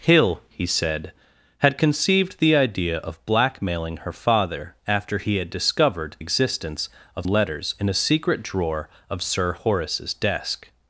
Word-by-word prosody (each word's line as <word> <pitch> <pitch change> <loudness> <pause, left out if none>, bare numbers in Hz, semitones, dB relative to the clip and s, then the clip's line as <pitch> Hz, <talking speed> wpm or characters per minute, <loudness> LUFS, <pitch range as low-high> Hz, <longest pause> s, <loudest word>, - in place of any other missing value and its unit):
Hill, 160 - +6
he 90 - -5
said, 80 -3 -1 0.5
had 140 -1 +5
conceived 180 +6 +3
the 160 -1 +6
idea 95 - +2
of 80 0 -10
blackmailing 95 -8 0
her - - -8
father - - 0
after 105 0 0
he 105 +2 -1
had 90 -3 -3
discovered - - +1
existence 80 - -1 0.3
of 90 - -6
letters 100 -7 0
in 100 - -1
a 100 - 0
secret 155 - +2
drawer 80 -7 -3 0.2
of - - -5
Sir 90 -2 0
Horace's - - -2
desk. - - -3
100 Hz, 145 wpm, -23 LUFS, 85-135 Hz, 0.5 s, Hill